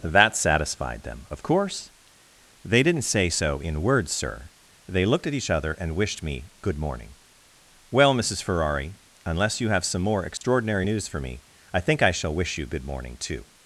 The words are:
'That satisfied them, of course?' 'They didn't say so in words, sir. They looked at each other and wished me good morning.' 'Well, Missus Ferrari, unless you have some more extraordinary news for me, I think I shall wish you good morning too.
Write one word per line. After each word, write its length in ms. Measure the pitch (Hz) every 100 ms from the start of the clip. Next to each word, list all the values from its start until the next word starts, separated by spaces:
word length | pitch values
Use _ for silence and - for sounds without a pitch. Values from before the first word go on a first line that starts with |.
'That 320 | 85 92 107
satisfied 680 | - - 76 76 - 64 57
them, 240 | - 57 -
of 120 | -
course?' 500 | - 170 202 - - - - - - - - -
'They 180 | 90 117
didn't 200 | 143 165
say 260 | - 110 90
so 320 | - 78 71
in 220 | 80 76
words, 300 | 98 135 85
sir. 380 | - 62 - - _ - - -
They 160 | 92
looked 220 | 95 160 185
at 80 |
each 160 | 143 -
other 240 | 82 78
and 220 | 78 82 80
wished 260 | 104 -
me 280 | 80 65 69 -
good 160 | 104 73
morning.' 360 | 76 60 55 - _ _ _ _ _ - -
'Well, 240 | 123 139
Missus 260 | 127 107 95
Ferrari, 560 | - 87 76 73 71 98 - - 87
unless 340 | 82 107 -
you 80 | 110
have 160 | 95
some 180 | - 92
more 220 | 95 104
extraordinary 600 | 80 - 120 127 110 101
news 240 | 95 107 -
for 120 | 80
me, 220 | 65 64 - - -
I 60 | 92
think 240 | 120 156
I 80 | 101
shall 240 | 85 85
wish 240 | 78 85 -
you 80 | 69
good 180 | 73
morning 320 | 65 67 62 62
too. 300 | - - - _